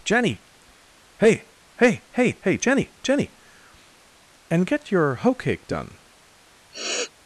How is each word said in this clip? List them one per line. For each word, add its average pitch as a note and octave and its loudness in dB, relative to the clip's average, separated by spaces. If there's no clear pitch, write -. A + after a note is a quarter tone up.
Jenny! A3 0
hey, G#3+ 4
hey, A3+ 2
hey, A#3 -2
hey, E3 0
Jenny, B3+ 0
Jenny! - -2
and F3 2
get - -4
your D3+ 2
hoe B3 0
cake - -6
done!" D2 -8